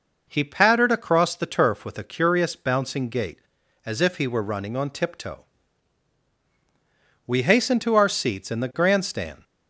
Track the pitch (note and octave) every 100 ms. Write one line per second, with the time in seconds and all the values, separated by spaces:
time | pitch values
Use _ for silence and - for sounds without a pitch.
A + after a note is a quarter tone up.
0 | _ _ _ D3 C#3+ - G#3 A#3 A#3+ A3+
1 | - E3 E3+ - E3 - C3 G2+ G#2 -
2 | - - E3+ F3 E3+ - C3 B2+ B2+ C#3+
3 | B2 A#2+ F#2 D#2 _ _ _ _ - A2
4 | F3+ F3 C3 A#2 G#2 G#2 G2+ B2 C#3+ -
5 | E3+ - F#2+ D2 _ _ _ _ _ _
6 | _ _ _ _ _ _ _ _ _ _
7 | _ _ - B2+ B2 A#3+ - B3 A#3 A3
8 | G3+ - C3 F#2+ - A2+ B2+ - F3+ G3
9 | F#3 - E2 C#2 _ _